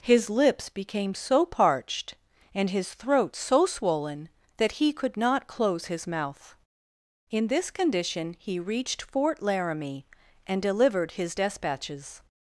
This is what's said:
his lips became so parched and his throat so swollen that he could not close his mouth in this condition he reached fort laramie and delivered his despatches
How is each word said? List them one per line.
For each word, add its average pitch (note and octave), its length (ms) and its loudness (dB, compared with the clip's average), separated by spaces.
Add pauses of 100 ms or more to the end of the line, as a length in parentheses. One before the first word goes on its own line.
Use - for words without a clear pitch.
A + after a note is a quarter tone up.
his A#3+ 280 4
lips B3+ 400 2
became G3 440 -6
so C#4 320 2
parched - 680 0 (380)
and G3 180 0
his F#3+ 240 -4
throat B3 400 0
so D4 300 4
swollen D3+ 640 -4 (280)
that G#3+ 160 2
he D4+ 180 2
could C4+ 240 -4
not B3 320 0
close F#3+ 380 -2
his E3+ 220 -6
mouth D#3 480 -6 (760)
in A3 180 0
this D4 240 0
condition F3 640 0
he F3+ 220 -4
reached G#3+ 440 -4
fort D4 380 0
laramie D#3 640 -2 (420)
and F#3+ 140 0
delivered G3+ 500 2
his E3+ 240 -4
despatches D3+ 920 -6 (200)